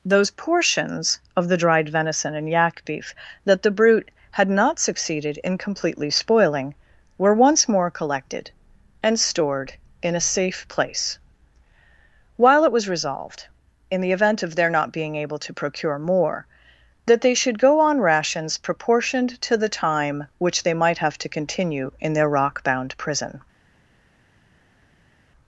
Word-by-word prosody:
Those 200 +1 +3
portions 340 +1 0 0.2
of 185 -1 0
the 185 +1 +2
dried 165 -2 +3
venison 155 0 -2
and 155 +1 -6
yak 170 0 +1
beef 155 -1 -9 0.3
that 195 -1 +4
the 215 - +3
brute 220 +1 +4 0.2
had 200 -1 +2
not 230 +12 +2
succeeded 150 -7 -2
in 185 0 -3
completely 170 -6 -5
spoiling, 150 -7 +2 0.5
were 200 +3 +4
once 270 +4 +6
more 180 -5 +1
collected, 140 -5 -6 0.5
and 220 +1 +2
stored 140 -9 0 0.3
in 175 0 -2
a 170 - +2
safe 185 -2 -2
place; - - -2 1.2
while 270 +6 +7
it 315 - +4
was 230 -4 0
resolved, 155 -7 -6 0.4
in 185 -1 -2
the 185 0 0
event 210 +2 +2
of 170 -3 -6
their 170 -1 +3
not 155 -2 0
being 155 -2 -7
able 150 0 -6
to - - -10
procure 145 +1 -5
more, 180 +4 -1 0.6
that 235 -1 +5
they 255 0 +3
should 245 -2 +1
go 275 +6 +5
on 305 -3 +4
rations 160 -1 +1
proportioned 240 - -1
to 235 - +1
the 220 0 0
time 150 -5 -2
which 175 -1 0
they 175 - +1
might 165 +1 +1
have 155 -2 -2
to 155 - -7
continue 150 -3 -5
in 155 0 -3
their 150 -1 +2
rock 140 -1 -1
bound 130 0 -2
prison. 150 -3 -5
175 Hz, 150 wpm, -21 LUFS, 155-215 Hz, 1.2 s, while